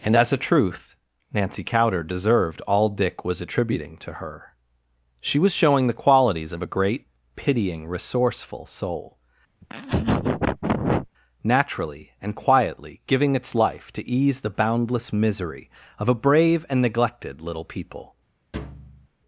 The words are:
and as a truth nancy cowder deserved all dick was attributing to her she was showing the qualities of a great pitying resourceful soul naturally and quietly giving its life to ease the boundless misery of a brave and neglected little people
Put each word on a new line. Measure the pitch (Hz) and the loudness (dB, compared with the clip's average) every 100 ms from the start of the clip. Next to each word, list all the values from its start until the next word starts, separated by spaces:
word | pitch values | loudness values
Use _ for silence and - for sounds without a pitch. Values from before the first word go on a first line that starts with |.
and | 107 | 4
as | 117 120 | 4 4
a | 127 | 0
truth | - 160 98 - - _ _ _ _ | 2 2 2 -2 -18 _ _ _ _
nancy | 107 95 - | -2 -2 -4
cowder | - 117 117 90 | -2 2 2 0
deserved | 80 92 98 117 85 - | -4 -2 2 2 2 -4
all | - 101 107 | 0 2 2
dick | 98 95 - | 0 -2 -2
was | 90 90 | -4 -4
attributing | 87 - 113 117 76 82 | -2 -2 -2 -4 -6 -14
to | - | -14
her | 82 82 76 - _ _ _ _ _ _ _ | -12 -12 -12 -20 _ _ _ _ _ _ _
she | - 143 | -2 2
was | 185 | 2
showing | - 156 139 | 4 4 4
the | 127 | 2
qualities | 110 - 135 123 82 80 | 2 4 6 4 0 -4
of | 87 | -6
a | 87 | -4
great | - 98 123 _ _ _ - | 0 0 -2 _ _ _ -4
pitying | - 127 95 80 80 | -2 0 0 -4 -6
resourceful | 87 - 123 123 - - - - | -6 -2 0 0 -2 -12 -14 -14
soul | - 92 85 - _ _ _ _ _ - - 269 - 226 - - - - - - - - - - _ _ _ | -8 -6 -6 -10 _ _ _ _ _ -16 -16 -2 -2 0 0 0 -2 -2 -4 -4 -2 0 -2 -4 _ _ _
naturally | 107 127 143 - 80 73 78 _ | 0 0 0 -4 -6 -8 -18 _
and | 101 | -8
quietly | 101 - 131 95 - 76 - | -4 4 4 4 -4 -14 -16
giving | - 131 143 | -2 2 2
its | 135 - | 0 -2
life | 117 107 78 - | 2 2 0 -12
to | - 107 | -10 -2
ease | 123 143 135 | 0 2 0
the | 107 | -6
boundless | 98 110 117 117 120 - | 0 0 2 0 -2 -2
misery | 104 110 98 85 67 - - - - | 0 2 0 -6 -8 -16 -20 -20 -2
of | 110 | 0
a | |
brave | 117 139 151 165 165 160 | 2 4 6 4 2 0
and | 127 | 2
neglected | 123 113 120 - 73 69 | 2 2 0 -2 -12 -8
little | 82 80 | -8 -8
people | 80 98 80 - - _ _ _ _ - - - - - _ _ | -8 -10 -10 -12 -16 _ _ _ _ -12 -12 -16 -20 -20 _ _